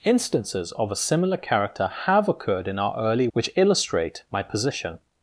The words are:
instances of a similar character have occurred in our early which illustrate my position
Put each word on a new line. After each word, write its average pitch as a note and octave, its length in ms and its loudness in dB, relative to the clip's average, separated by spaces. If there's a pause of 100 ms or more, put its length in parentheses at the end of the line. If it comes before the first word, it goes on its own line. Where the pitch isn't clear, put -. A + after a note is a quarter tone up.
instances B2 680 0
of G#2+ 180 -2
a G2+ 40 -2
similar F3+ 420 0
character G2+ 500 0 (180)
have G3+ 220 4
occurred F#2+ 400 -2
in G2 120 -4
our G2+ 180 0
early A2+ 340 2
which - 240 0
illustrate E3+ 720 2
my G2 120 -4
position G2+ 560 -4 (240)